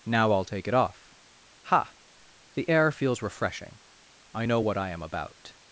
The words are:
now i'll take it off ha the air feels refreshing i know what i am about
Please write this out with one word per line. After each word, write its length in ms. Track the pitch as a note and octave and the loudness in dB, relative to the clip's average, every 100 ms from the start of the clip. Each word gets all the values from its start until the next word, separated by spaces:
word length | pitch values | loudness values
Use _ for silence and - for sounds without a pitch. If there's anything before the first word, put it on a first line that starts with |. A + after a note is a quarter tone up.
now 260 | A2+ A#2 A2 | 0 2 4
i'll 140 | G2+ | 2
take 220 | F#2 G2+ G2+ | 0 -6 0
it 60 | |
off 400 | B2+ G#2+ - - - - - - _ | 0 0 -4 -20 -20 -20 -20 -20 _
ha 300 | - F3 - - - - - _ _ | 0 0 0 -12 -20 -20 -20 _ _
the 140 | - - | -6 2
air 220 | D#3+ D#3 | 4 4
feels 300 | - C3+ A#2+ | 2 -2 0
refreshing 580 | G#2 - F#2+ - - G#2 - - - - - | -4 -4 -4 -4 -14 -20 -20 -20 -20 -20 -12
i 120 | A2 | -6
know 160 | A#2 A#2 | 0 2
what 200 | G#2+ G2 | 2 0
i 120 | F#2+ | -4
am 120 | E2+ | -6
about 520 | D#2+ E2+ D2+ - - - - | -8 -8 -8 -12 -20 -20 -20